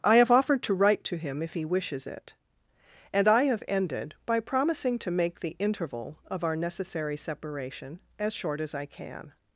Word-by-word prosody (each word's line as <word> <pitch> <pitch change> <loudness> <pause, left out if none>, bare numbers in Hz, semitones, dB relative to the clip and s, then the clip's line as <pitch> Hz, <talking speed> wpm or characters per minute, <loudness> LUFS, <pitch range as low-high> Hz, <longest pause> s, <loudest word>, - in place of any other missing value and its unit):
I 220 +2 +8
have 240 0 +8
offered 265 +2 +6
to 200 - +1
write 200 +2 +4
to 175 - -2
him 150 -2 -5
if 165 0 -5
he 165 -2 -3
wishes 155 -6 -2
it; - - -11 0.8
and 200 +1 +4
I 225 +4 +8
have 255 -6 +1
ended 185 -6 -2
by 230 0 +2
promising 260 +1 0
to 180 - -4
make 175 -1 0
the 165 -1 -5
interval 165 - -3
of 180 -2 -5
our 160 -1 +1
necessary 170 -2 -3
separation 150 0 -7 0.2
as 210 +1 -1
short 150 -5 -3
as 155 0 -5
I 140 0 -4
can. 145 - -13
175 Hz, 190 wpm, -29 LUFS, 155-215 Hz, 0.8 s, I